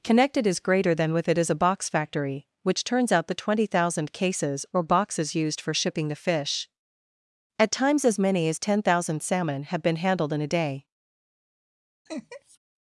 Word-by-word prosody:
Connected 255 +1 +4
is 180 -4 +1
greater 185 -2 +2
than 160 -1 0
with 170 0 -1
it 165 - +3
is 170 0 +2
a - - +2
box 180 +5 +1
factory 150 -3 -3 0.2
which 185 -2 +1
turns 245 -2 0
out 170 -3 +4
the 185 - -4
twenty 215 +4 0
thousand 170 -5 -1
cases 160 -7 -2
or 180 -1 +1
boxes 175 -3 0
used 155 -2 -2
for 155 - -4
shipping 160 -1 -1
the 150 - -5
fish. 155 -3 -2 0.9
At 220 -1 +4
times 280 +2 +2
as 225 -5 +3
many 190 -4 +2
as 160 - -2
ten 210 0 0
thousand 175 -4 +1
salmon 150 -7 -2
have 165 +1 -5
been 170 -2 +1
handled 175 -3 0
in 150 - -2
a 150 - -3
day. 145 -5 -2
175 Hz, 180 wpm, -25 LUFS, 155-195 Hz, 0.9 s, Connected